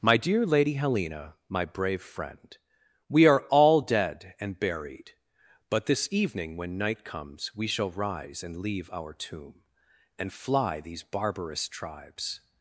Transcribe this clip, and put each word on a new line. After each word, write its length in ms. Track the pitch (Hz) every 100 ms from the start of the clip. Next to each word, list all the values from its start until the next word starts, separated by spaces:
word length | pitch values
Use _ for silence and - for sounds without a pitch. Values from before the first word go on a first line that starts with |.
My 140 | 110
dear 320 | 117 165 220 220
Lady 280 | 147 147
Helena, 600 | 139 143 117 82 78 76 - _
my 160 | 92
brave 360 | 87 - 95 92
friend, 560 | - - 73 - - - _ _ _ _ _
we 180 | 147 160
are 140 | 139 -
all 300 | 143 151 160
dead 560 | 123 110 90 71 92 -
and 200 | 104 92
buried! 540 | 98 80 73 67 - _ _ _ _ _ _
But 160 | 110 -
this 200 | 139 -
evening 440 | 202 202 101 80
when 220 | 82 87 92
night 260 | 104 110
comes, 520 | - 80 73 71 -
we 100 | 104
shall 240 | 107 - 98
rise 540 | 87 101 87 71 -
and 120 | 87
leave 360 | 85 101 98 82
our 220 | 90 78
tomb, 480 | 78 - 82 71 - _ _ _ _ _ -
and 120 | 95
fly 500 | - - 135 110 78
these 220 | 80 82
barbarous 640 | - 98 104 98 85 76 -
tribes!" 760 | - 82 73 71 - - - _ _